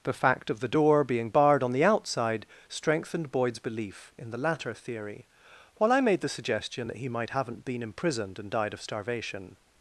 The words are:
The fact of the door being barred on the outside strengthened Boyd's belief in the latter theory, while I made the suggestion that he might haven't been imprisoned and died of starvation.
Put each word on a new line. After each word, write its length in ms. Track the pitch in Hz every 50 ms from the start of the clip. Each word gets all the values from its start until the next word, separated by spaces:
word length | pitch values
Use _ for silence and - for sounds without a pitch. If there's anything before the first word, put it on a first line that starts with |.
| _
The 100 | 143 127
fact 360 | - - 135 127 - - -
of 100 | 135 104
the 80 | 131
door 360 | 113 - 156 151 151 151 147 143
being 260 | 123 123 117 117 113
barred 340 | - 147 147 147 147 135
on 100 | 127 123
the 120 | 123 131 156
outside 600 | 196 220 - - - - - 117 113 110 110 - _ - - - _
strengthened 640 | - - - 165 151 151 - - - 170 160 131
Boyd's 280 | - 131 127 123 117 -
belief 540 | - 127 110 113 110 98 90 - - - _
in 140 | - - 113
the 60 | 113
latter 360 | 120 139 160 165 - - 127
theory, 520 | 107 - - - 120 110 104 104 104 - - _ _ _ - - - - - _ _
while 140 | - 214 226
I 100 | 254 277
made 200 | 269 226 190 -
the 80 | - 143
suggestion 600 | - - 117 - 113 107 - - - - 120
that 100 | - -
he 120 | 104 123 131
might 220 | 117 117 113 -
haven't 340 | - 135 131 117 117 107 -
been 180 | 135 127 120
imprisoned 560 | 120 110 104 - - 175 139 113 104 95 92 -
and 120 | 104 101
died 220 | 107 113 107 104
of 80 | 101 101
starvation. 760 | - - 120 107 98 120 120 113 104 - - 98 95 90 92 _ _ _ _ _